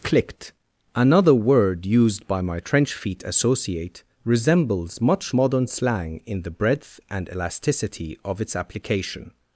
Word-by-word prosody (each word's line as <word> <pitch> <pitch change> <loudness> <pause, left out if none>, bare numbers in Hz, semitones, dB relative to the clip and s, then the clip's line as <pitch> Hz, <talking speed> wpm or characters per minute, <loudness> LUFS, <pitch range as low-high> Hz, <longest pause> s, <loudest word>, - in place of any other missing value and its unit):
"Clicked," - - -1 0.4
another 150 - +7
word 105 -8 +3
used 110 0 +2
by 95 -1 -2
my 85 -2 -4
trench 140 +8 +1
feet 95 -4 -8
associate, 90 -9 -1 0.2
resembles 115 - +1
much 135 +6 +1
modern 130 0 +2
slang 95 -12 -3
in 100 -5 -6
the 85 - -9
breadth 80 - -2
and 95 -3 -7
elasticity 90 - -4
of - - -6
its - - -4
application. 95 -4 -5
110 Hz, 130 wpm, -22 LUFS, 90-130 Hz, 0.4 s, another